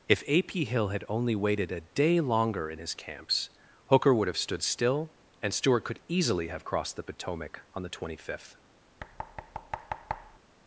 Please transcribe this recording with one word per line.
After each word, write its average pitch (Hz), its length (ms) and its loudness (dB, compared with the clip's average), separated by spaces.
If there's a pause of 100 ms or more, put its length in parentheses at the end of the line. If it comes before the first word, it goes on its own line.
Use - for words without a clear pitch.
If - 200 6
A 160 140 4
P 175 240 -4
Hill 107 240 0
had 98 180 -4
only 117 280 0
waited 101 360 0
a 87 100 -4
day 160 400 2
longer 113 480 2
in 80 100 -8
his 82 160 -8
camps, - 540 -6 (380)
Hooker 135 260 6
would 104 140 4
have 90 100 -2
stood - 260 -4
still, 143 500 0 (280)
and 101 120 0
Stuart 123 320 4
could - 220 -6
easily 120 400 2
have 80 180 -8
crossed 78 300 -2
the - 80 -8
Potomac 82 580 -8 (120)
on 92 100 -6
the 90 60 -6
twenty 82 280 -8
fifth. - 380 -10 (2000)